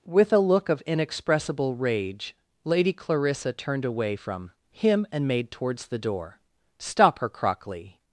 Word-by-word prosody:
With 205 +4 +5
a 210 - +8
look 190 0 +4
of 160 -4 0
inexpressible 155 -3 -1
rage, 105 -6 -3 0.3
Lady 175 +4 +3
Clarissa 145 -7 -1
turned 135 0 -4
away 115 -4 -2
from, 95 -3 -9 0.2
him 210 -1 +2
and 145 -2 -2
made 120 -3 -1
towards 125 +2 -6
the 120 - -5
door," 110 -4 -6 0.4
Stop - - +5
her, - - -2
Crockley!" 90 +2 -5
135 Hz, 150 wpm, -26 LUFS, 115-165 Hz, 0.4 s, a